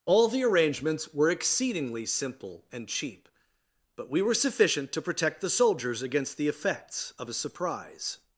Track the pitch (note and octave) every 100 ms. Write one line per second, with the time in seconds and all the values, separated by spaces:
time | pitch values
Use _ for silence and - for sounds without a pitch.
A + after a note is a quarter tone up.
0 | - G3+ A3+ C4 B3+ F#3 D#3 B2+ D3 D#3
1 | - C#3+ D#3 F3 - - B3+ F#3+ C3 A#2
2 | A2 - C3+ B2 G2 F2 _ B2 G#2+ -
3 | C#3+ F2+ _ _ _ _ _ _ _ -
4 | A2+ D3 G#3 A#3 C4+ - F#3+ D3+ C#3 -
5 | D#3+ - D#3 - F#3 - A#3+ E3 B2 A#2
6 | B2+ C#3 C3+ - D3 D3 G3 C#3 - -
7 | - - A#2+ A2+ C#3+ - F3 A#2+ D#2+ D2
8 | - - _